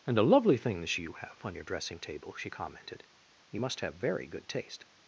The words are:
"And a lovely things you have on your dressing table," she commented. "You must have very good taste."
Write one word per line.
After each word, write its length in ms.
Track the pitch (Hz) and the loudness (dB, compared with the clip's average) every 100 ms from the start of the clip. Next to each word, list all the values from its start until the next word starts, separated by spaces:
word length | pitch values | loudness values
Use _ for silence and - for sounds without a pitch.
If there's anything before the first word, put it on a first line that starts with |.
| - | 4
"And 100 | 113 | 6
a 60 | |
lovely 340 | 117 190 226 127 | 8 8 8 4
things 400 | 127 87 85 - | 2 -2 -2 -4
you 160 | 80 | -4
have 240 | - - - | -10 -14 -10
on 120 | 110 | -8
your 100 | 82 | -8
dressing 360 | 82 95 - 82 | -6 -6 -6 -10
table," 360 | - 73 95 - | -10 -10 -10 -10
she 140 | 107 | -10
commented. 560 | - 82 - - - - _ _ _ _ | -8 -10 -10 -16 -16 -18 _ _ _ _
"You 100 | 104 | -4
must 240 | 127 - | -4 -2
have 140 | 85 82 | -6 -2
very 300 | 123 185 67 | -2 -2 -6
good 220 | - - | -10 -6
taste." 380 | - - - - _ | -6 -6 -16 -18 _